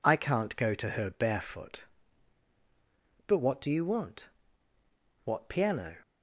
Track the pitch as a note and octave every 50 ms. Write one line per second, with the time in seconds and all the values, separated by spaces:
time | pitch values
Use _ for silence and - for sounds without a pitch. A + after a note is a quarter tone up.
0 | - D3+ D#3 D#3 - C#3+ C#3+ A2+ A2 - - - A#2+ A2 G#2+ - - G#2 - A2+
1 | G#2 F#2+ - _ A#2+ A2+ G#2+ G2 - - - F#2 F2+ - - - - - _ _
2 | _ _ _ _ _ _ _ _ _ _ _ _ _ _ _ _ _ _ _ _
3 | _ _ _ _ _ - G#3 E3+ B2 C3 C3+ - - C#3+ D3 D#3+ E3+ F3 A3 A#3+
4 | D#3 F2+ - - - - _ _ _ _ _ _ _ _ _ _ _ _ _ _
5 | _ _ _ _ _ - A2 - - _ - F3 G3 G#3 F#3+ B2 F2+ - E2+ -
6 | - _ _ _